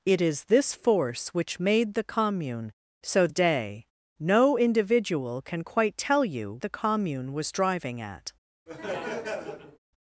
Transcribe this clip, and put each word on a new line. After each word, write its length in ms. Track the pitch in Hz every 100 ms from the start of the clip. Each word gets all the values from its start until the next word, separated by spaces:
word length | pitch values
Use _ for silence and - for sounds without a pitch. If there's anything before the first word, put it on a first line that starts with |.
It 160 | - 185
is 260 | 170 147
this 280 | - 233 277
force 540 | - 247 202 127 120 -
which 320 | 175 165 -
made 340 | 185 214 233
the 100 | 233
Commune, 720 | - - 214 196 139 117 110 _ _ _
so 240 | - 196 170
day 580 | 156 175 143 107 104 - _ _ _
no 360 | 156 208 269 269
individual 880 | 233 226 196 240 202 160 127 123
can 220 | - 170
quite 340 | 165 - 214 -
tell 260 | - 285
you 340 | 240 127 101 117
the 100 | 208
Commune 640 | - 220 214 190 131 131
was 200 | 143 151
driving 500 | - 190 180 135 120
at. 300 | 107 95 - _ _ _ - 156 196 175 - - 214 208 - - - _ _ _